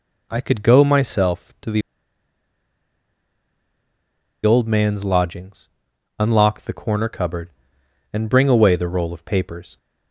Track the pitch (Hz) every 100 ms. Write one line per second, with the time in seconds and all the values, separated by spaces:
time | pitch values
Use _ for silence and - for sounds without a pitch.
0 | _ _ _ 117 - 113 110 131 143 143
1 | 131 - 92 90 _ _ - 107 - _
2 | _ _ _ _ _ _ _ _ _ _
3 | _ _ _ _ _ _ _ _ _ _
4 | _ _ _ _ 107 123 113 107 104 104
5 | 98 92 87 101 92 - _ _ _ _
6 | _ - 110 113 107 - - - - 104
7 | 110 - 87 85 85 _ _ _ _ _
8 | _ 107 110 123 139 120 104 87 87 90
9 | 85 85 - 98 92 87 - - _ _
10 | _